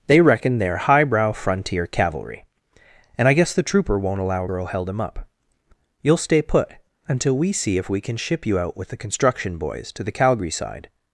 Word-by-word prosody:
They 150 +4 +8
reckon 130 -6 +4
they're 90 -5 -1
highbrow 110 - +4
frontier 95 -3 -3
cavalry - - -3 0.7
and 120 - +4
I 135 - +8
guess 175 +3 +3
the 185 - +1
trooper 190 - +1
won't 95 0 -3
allow 95 -1 -2
a 90 - -7
girl 90 -1 -5
held 90 0 -5
him 100 +3 -6
up. 110 - -8 0.7
You'll 155 +4 +4
stay 160 -2 +2
put, 150 - 0 0.4
until 135 -1 0
we 175 +8 0
see 105 - -1
if 95 - -4
we 100 0 -2
can 115 +2 -7
ship 165 +7 -4
you 100 -4 0
out 90 -1 -5
with 95 -1 -11
the - - -10
construction 105 -4 -1
boys - - -8
to - - -9
the - - -5
Calgary 125 -11 +2
side. - - -7
110 Hz, 205 wpm, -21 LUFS, 95-140 Hz, 0.7 s, They